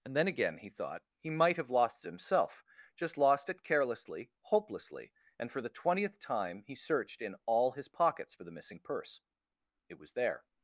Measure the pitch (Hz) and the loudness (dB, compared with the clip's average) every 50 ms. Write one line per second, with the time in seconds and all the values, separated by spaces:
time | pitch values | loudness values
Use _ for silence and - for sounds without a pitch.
0 | _ 135 131 143 170 196 143 113 104 85 80 80 107 101 - - 90 67 78 90 | _ 0 2 2 2 2 2 2 0 0 0 -4 -12 -14 -6 -6 -6 -6 -6 -8
1 | _ _ _ _ - 160 156 160 165 175 170 175 139 123 123 123 120 110 - - | _ _ _ _ -8 -6 2 4 4 4 4 0 -4 2 4 4 4 4 2 -8
2 | - 85 85 90 - - 95 165 107 - - - _ _ _ - - _ _ - | -12 -12 -10 -10 -4 0 2 2 2 0 -4 -18 _ _ _ -20 -20 _ _ -6
3 | 170 160 - 147 143 139 139 139 - - 180 - _ - 165 147 139 123 113 - | -6 -6 0 4 4 4 4 4 0 -8 -8 -8 _ 2 4 4 4 2 0 -4
4 | - - 82 85 117 _ _ _ _ - 214 214 208 - 104 85 - - 73 65 | -6 -8 -8 -8 -8 _ _ _ _ 2 2 2 4 2 -8 -8 -8 -10 -12 -12
5 | 57 - _ _ _ _ _ - 113 120 - 135 113 120 _ - - 180 180 196 | -12 -14 _ _ _ _ _ -8 -8 -6 -4 -6 -6 -6 _ 0 2 2 2 2
6 | 208 196 202 _ - - 127 107 95 87 87 101 110 - 135 - - - 160 131 | 0 -4 -4 _ -6 -2 -2 0 0 -2 -4 -10 -12 -12 -12 -10 -2 0 0 0
7 | 107 - - - 113 101 - - _ - 117 117 123 131 123 143 135 - _ - | 0 -2 -8 -8 -8 -8 -8 -6 _ 2 4 4 4 2 0 -4 -12 -12 _ 4
8 | 170 160 - - - - - _ 90 85 82 78 - - 98 82 _ - 143 110 | 4 4 4 0 -10 -10 -10 _ -12 -12 -12 -12 -12 -12 -14 -14 _ -6 -6 -6
9 | - - - - _ _ _ _ _ _ _ _ _ _ _ _ _ _ 87 - | -6 -8 -14 -14 _ _ _ _ _ _ _ _ _ _ _ _ _ _ -18 -16
10 | 78 73 _ 123 123 110 73 - _ _ _ _ | -16 -8 _ 0 0 0 0 -4 _ _ _ _